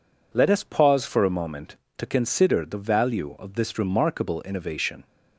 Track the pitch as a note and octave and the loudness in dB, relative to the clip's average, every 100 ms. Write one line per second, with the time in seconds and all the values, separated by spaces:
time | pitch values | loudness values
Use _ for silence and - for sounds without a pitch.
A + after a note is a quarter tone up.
0 | _ _ _ A#2 D3 G3 - - D3 C#3 | _ _ _ 2 4 2 0 4 4 4
1 | - A#2 G2 F2+ E2 D2 D2+ - _ - | 2 2 2 0 -4 -8 -12 -20 _ -12
2 | A#2 C3 A#2 - F#3 G#2+ D#2 G#2 G#2 G#2+ | -2 -2 -2 2 2 2 -2 -8 0 0
3 | B2+ A2+ D2 - G2+ G2 A2+ - G2 G2 | 2 -2 -6 -10 -8 -4 -4 -2 0 0
4 | D#3+ - F#2 E2 - G2 E2 D#2 - D2 | 0 -2 -4 -4 -6 -6 -6 -6 -6 -8
5 | - _ _ | -20 _ _